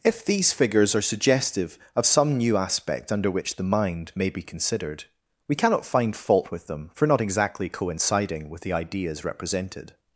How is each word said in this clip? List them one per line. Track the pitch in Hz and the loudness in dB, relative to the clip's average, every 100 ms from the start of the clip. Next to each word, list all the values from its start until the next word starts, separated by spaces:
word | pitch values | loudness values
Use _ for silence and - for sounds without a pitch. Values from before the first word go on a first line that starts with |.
If | - - | 2 0
these | - 202 180 | -2 2 0
figures | - 120 107 104 | 2 2 4 4
are | 110 | 2
suggestive | 101 107 135 131 - - 85 - - | -2 0 4 4 2 -4 -6 -8 -4
of | - | 0
some | - - 147 135 | 4 4 4 2
new | 117 101 | 2 2
aspect | 95 - - 65 - | 0 -4 -4 -6 -2
under | 104 98 | -2 0
which | 92 - - | -2 -4 -6
the | |
mind | 95 101 101 85 85 | 0 0 0 -4 -8
may | 95 95 | -2 -2
be | 95 | -2
considered, | - 82 - 110 76 76 - _ _ _ - | -10 -6 -4 -4 -4 -8 -16 _ _ _ -4
we | 147 | 0
cannot | 226 202 | 2 2
find | - 127 117 | 2 2 2
fault | - - 98 - | -2 4 2 4
with | 87 - | -10 -8
them | 76 76 | -10 -10
for | - 151 | 0 2
not | 135 | 4
exactly | 107 95 101 - 92 | 2 2 0 -2 -6
coinciding | - 92 82 - 101 101 80 76 | -4 -4 -2 0 2 0 -4 -8
with | 82 | -10
the | 95 | -2
ideas | 85 85 98 87 76 | -2 -2 -4 -4 -4
represented. | 82 - 87 92 95 - - _ _ | -6 -6 -4 -4 -4 -10 -16 _ _